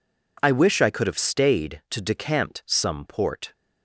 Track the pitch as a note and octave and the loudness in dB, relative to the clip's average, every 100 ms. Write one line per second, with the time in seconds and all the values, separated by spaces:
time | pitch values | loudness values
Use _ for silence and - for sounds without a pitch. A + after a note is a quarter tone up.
0 | _ _ _ _ C#3+ B2+ F#3 - A2 - | _ _ _ _ 2 4 4 4 2 2
1 | G2+ - - - C#3 G#2 D#2 - _ - | -4 -2 -4 2 2 2 -2 -12 _ -8
2 | F#2+ G#2+ - D3+ G#2+ - - - F#2+ D2 | -4 -4 -2 -4 -4 -10 -6 -2 -2 -6
3 | C#2+ - F2+ C2 - _ _ _ | -10 -4 -4 -4 -14 _ _ _